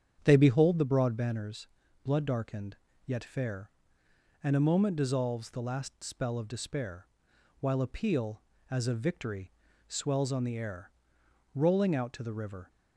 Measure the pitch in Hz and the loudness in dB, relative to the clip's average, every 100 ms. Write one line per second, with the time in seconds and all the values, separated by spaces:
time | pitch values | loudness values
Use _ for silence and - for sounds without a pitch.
0 | _ _ - 143 143 123 160 170 135 135 | _ _ 8 10 10 8 4 4 2 2
1 | 127 110 120 113 104 104 - _ _ _ | 2 0 -4 -4 -8 -12 -18 _ _ _
2 | 131 147 139 120 113 107 101 - _ _ | -2 -2 0 -4 -4 -8 -10 -12 _ _
3 | - 123 - - 123 98 101 _ _ _ | -8 -6 -6 -6 -4 -6 -12 _ _ _
4 | _ _ _ _ 143 139 147 175 208 156 | _ _ _ _ 0 2 4 4 2 0
5 | 135 135 123 120 113 131 120 135 131 _ | -2 0 -2 -4 -8 -8 -6 -6 -8 _
6 | - - 123 120 107 117 - 147 110 87 | -16 -6 -6 -4 -6 -10 -8 -8 -8 -12
7 | _ _ _ _ _ _ 135 131 127 - | _ _ _ _ _ _ -2 -2 -2 -2
8 | 220 151 110 110 _ _ _ 131 120 117 | 0 0 -2 -10 _ _ _ -2 -2 -2
9 | 139 - 113 98 95 _ _ _ _ - | -2 -4 -8 -8 -10 _ _ _ _ -6
10 | 147 139 135 131 123 113 113 90 90 _ | -2 0 0 -2 -2 -4 -6 -8 -16 _
11 | _ _ _ _ _ 135 160 190 196 147 | _ _ _ _ _ 0 2 4 2 2
12 | 120 - 117 107 107 95 87 _ _ | -2 -6 -8 -6 -8 -10 -16 _ _